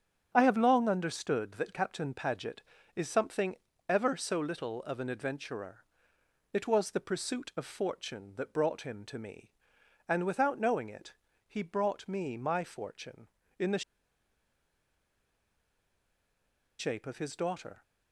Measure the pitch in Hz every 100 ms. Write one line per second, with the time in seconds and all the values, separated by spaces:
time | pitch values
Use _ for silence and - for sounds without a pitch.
0 | _ _ _ 247 262 220 240 254 233 185
1 | 170 - - 131 107 101 175 - 190 -
2 | 147 131 143 113 120 - _ - _ -
3 | 160 220 214 - 190 - _ _ - 196
4 | 254 269 - 175 151 170 123 113 - 127
5 | 127 123 139 139 - 117 95 98 _ _
6 | _ _ _ _ _ 202 240 220 190 185
7 | - 185 - - - - 143 - 190 -
8 | - 110 98 101 - 156 156 - 143 107
9 | 104 120 110 50 - _ _ _ _ _
10 | - 170 180 190 277 - 220 202 110 104
11 | - - _ _ _ 214 170 202 202 -
12 | - 196 160 117 135 175 170 - 104 -
13 | - 113 113 _ _ _ 185 196 - _
14 | _ _ _ _ _ _ _ _ _ _
15 | _ _ _ _ _ _ _ _ _ _
16 | _ _ _ _ _ _ _ - 151 110
17 | 139 - 147 - 170 180 - - _ _
18 | _